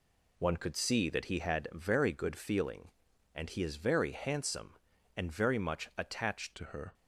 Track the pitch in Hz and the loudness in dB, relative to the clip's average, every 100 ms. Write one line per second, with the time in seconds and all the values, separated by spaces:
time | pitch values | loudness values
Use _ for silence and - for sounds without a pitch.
0 | _ _ _ _ 87 87 90 - - 123 | _ _ _ _ 2 4 -2 -2 4 4
1 | 82 73 - 90 90 78 - 82 85 117 | 4 0 0 0 2 0 -2 -6 2 4
2 | 127 73 85 76 - 101 71 50 - _ | 4 2 -4 -4 0 2 2 -4 -16 _
3 | _ _ _ - 85 - 85 73 101 160 | _ _ _ -8 -6 -2 -2 0 2 2
4 | 80 - - 147 - - 53 - _ _ | 2 -2 -2 -2 -2 -6 -10 -20 _ _
5 | _ - 90 80 113 123 87 80 - - | _ -4 -4 2 2 4 0 -4 -6 -6
6 | - - - - - - - 76 76 _ | -6 -2 -2 -2 -10 -10 -10 -10 -10 _